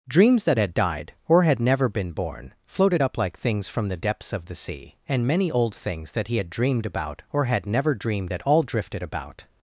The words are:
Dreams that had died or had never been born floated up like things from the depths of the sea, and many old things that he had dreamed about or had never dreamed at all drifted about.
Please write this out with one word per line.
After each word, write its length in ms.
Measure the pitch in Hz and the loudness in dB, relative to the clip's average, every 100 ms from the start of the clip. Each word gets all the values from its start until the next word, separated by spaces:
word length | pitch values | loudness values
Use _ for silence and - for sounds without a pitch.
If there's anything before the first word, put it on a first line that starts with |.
| - | 2
Dreams 360 | 156 226 247 | 6 6 6
that 120 | 170 120 | 2 2
had 160 | 98 | 2
died 400 | 98 92 76 - _ - | 2 0 -2 -10 _ 2
or 160 | 170 | 4
had 160 | 170 123 | 6 4
never 280 | 120 135 131 | 2 2 0
been 240 | 104 90 | -2 -4
born 420 | 80 85 - 58 _ | -4 -6 -8 -16 _
floated 380 | _ - 190 175 | _ 2 2 4
up 160 | 135 - | 0 0
like 200 | 95 - | -4 -2
things 300 | 123 104 98 | -2 -2 -2
from 220 | - 104 | -4 -2
the 80 | 90 | -2
depths 360 | 104 107 - | -2 -4 -6
of 120 | 98 85 | -6 -6
the 100 | 90 | -8
sea, 400 | - 73 65 _ - | -6 -8 -12 _ -4
and 200 | 131 120 | 0 2
many 240 | 175 185 | 2 2
old 240 | 123 117 - | 2 0 -2
things 380 | 101 82 80 | -6 -6 -6
that 140 | - 104 | -6 -2
he 100 | 117 | -2
had 140 | 85 | -2
dreamed 360 | 110 127 127 92 | -2 0 0 -2
about 380 | 85 76 73 _ | -4 -6 -8 _
or 140 | 143 123 | -2 0
had 200 | 113 101 | 0 0
never 280 | 113 147 | 0 0
dreamed 400 | 117 117 104 92 | 0 -2 -2 -2
at 100 | 90 | -4
all 200 | - 156 | 2 2
drifted 400 | 135 117 - 95 | 2 -4 -4 -8
about. 440 | 85 82 69 - - _ | -6 -8 -8 -16 -20 _